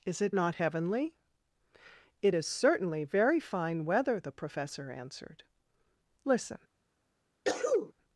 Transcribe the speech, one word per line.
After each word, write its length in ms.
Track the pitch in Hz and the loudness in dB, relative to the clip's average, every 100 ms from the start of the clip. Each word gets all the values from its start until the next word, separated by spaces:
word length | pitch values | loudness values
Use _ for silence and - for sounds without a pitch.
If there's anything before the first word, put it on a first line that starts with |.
Is 160 | - 165 | -6 -2
it 140 | 202 | 0
not 300 | 196 175 165 | 2 0 2
heavenly?" 540 | 165 165 170 226 320 _ _ _ _ _ _ - - - _ _ | -2 0 -2 -2 -4 _ _ _ _ _ _ -20 -20 -20 _ _
"It 140 | 202 | 2
is 140 | 175 151 | 2 -2
certainly 560 | - 254 339 180 156 | 2 4 4 0 -2
very 340 | 147 196 233 330 | 0 4 4 2
fine 460 | - 190 165 165 | 0 -4 -2 -2
weather," 340 | 156 202 269 214 | 0 0 2 -2
the 140 | 143 | -6
Professor 580 | - 151 - 143 - 139 | -10 -8 -6 -8 -8 -12
answered. 540 | 131 127 - - - - _ _ _ _ _ _ _ | -12 -12 -14 -16 -18 -20 _ _ _ _ _ _ _
"Listen 340 | 269 247 - - _ _ _ _ _ _ _ _ - - - 480 - _ _ | 0 0 0 -14 _ _ _ _ _ _ _ _ -2 0 2 2 0 _ _